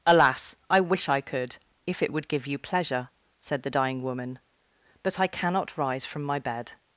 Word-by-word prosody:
"Alas! 165 -6 +7
I 190 0 +8
wish 185 -1 +2
I 140 -1 +3
could, 130 -2 -4 0.3
if 180 -1 -4
it - - +2
would 155 0 -3
give 145 -2 -2
you 140 0 -2
pleasure," 140 -8 -1 0.3
said 145 -4 -3
the 140 - -3
dying 130 -2 +1
woman; 125 0 -5 0.6
"but 190 -1 0
I 190 - +5
cannot 180 0 -1
rise 130 -3 -1
from 150 -1 -7
my 145 0 -1
bed." 120 -3 -6
140 Hz, 190 wpm, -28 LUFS, 130-170 Hz, 0.6 s, I